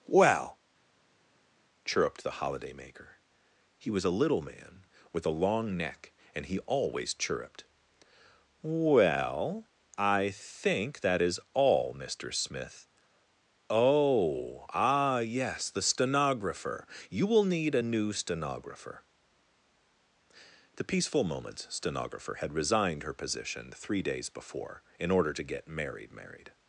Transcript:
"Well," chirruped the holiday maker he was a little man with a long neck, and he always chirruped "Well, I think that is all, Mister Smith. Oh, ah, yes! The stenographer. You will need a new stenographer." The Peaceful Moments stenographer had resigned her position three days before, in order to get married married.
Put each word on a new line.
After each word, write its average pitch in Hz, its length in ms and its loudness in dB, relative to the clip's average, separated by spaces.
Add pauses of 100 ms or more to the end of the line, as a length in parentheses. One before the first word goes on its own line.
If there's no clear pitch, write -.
"Well," 113 520 6 (1200)
chirruped - 380 0
the - 200 -6
holiday 69 300 -6
maker - 460 -18 (600)
he - 120 -6
was 98 140 0
a 92 160 2
little 139 220 2
man 87 440 -16 (260)
with 85 140 -2
a 80 140 0
long 104 360 0
neck, 80 360 -8 (240)
and 76 100 -8
he 92 140 -4
always 73 540 -2
chirruped - 500 -8 (960)
"Well, 127 1040 4 (320)
I 101 320 2
think 135 680 -4
that 90 220 2
is 87 180 0 (140)
all, 78 400 4
Mister 65 360 -10
Smith. - 560 -8 (840)
Oh, 107 1000 4
ah, 131 520 2
yes! 117 500 -4
The 98 120 -4
stenographer. 127 1040 0 (220)
You 170 180 0
will 214 180 6
need 160 300 0
a 123 80 4
new 113 320 0
stenographer." - 920 -6 (1700)
The - 100 -8
Peaceful 170 400 0
Moments 65 460 -6
stenographer 64 640 -6
had 78 180 -6
resigned 80 520 0
her 71 100 -8
position 64 560 -8
three 98 320 -4
days 65 260 -4
before, - 540 -10 (160)
in 87 140 0
order 82 200 4
to 73 120 -6
get 69 240 -8
married 67 420 -8
married. 50 420 -18 (160)